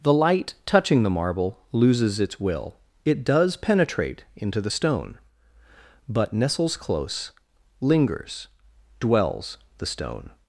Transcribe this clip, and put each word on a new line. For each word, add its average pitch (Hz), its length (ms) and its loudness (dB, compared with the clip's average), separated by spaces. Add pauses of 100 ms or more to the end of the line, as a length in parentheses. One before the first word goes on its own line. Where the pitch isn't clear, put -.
The 147 100 6
light 160 420 2 (100)
touching 165 380 4
the 101 80 2
marble 90 480 -2 (120)
loses 120 480 2
its 101 200 -4
will, 87 380 -6 (280)
it 147 180 -2
does 165 320 2
penetrate 156 720 -2 (100)
into 101 240 -4
the 101 120 -4
stone, 101 480 -2 (920)
but 110 240 -2
nestles 143 460 -2
close, - 540 -6 (500)
lingers, 139 680 0 (500)
dwells 110 600 0 (180)
the - 100 -8
stone. 57 440 -8 (180)